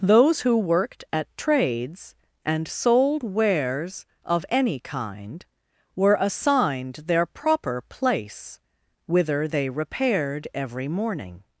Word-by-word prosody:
Those 240 - +7
who 245 -2 +3
worked 180 -3 0
at 155 0 -1
trades 160 - -1 0.3
and 155 +1 -1
sold 265 - +3
wares 185 - -1 0.2
of 170 -1 -1
any 245 - +1
kind 110 - -9 0.5
were 200 +2 +5
assigned 155 - 0
their 170 0 +2
proper 295 - -1
place 240 - -3 0.5
whither 155 -4 +1
they 145 -3 -1
repaired 150 - -1
every 130 -1 -5
morning. 155 - -5
170 Hz, 110 wpm, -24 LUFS, 135-225 Hz, 0.5 s, Those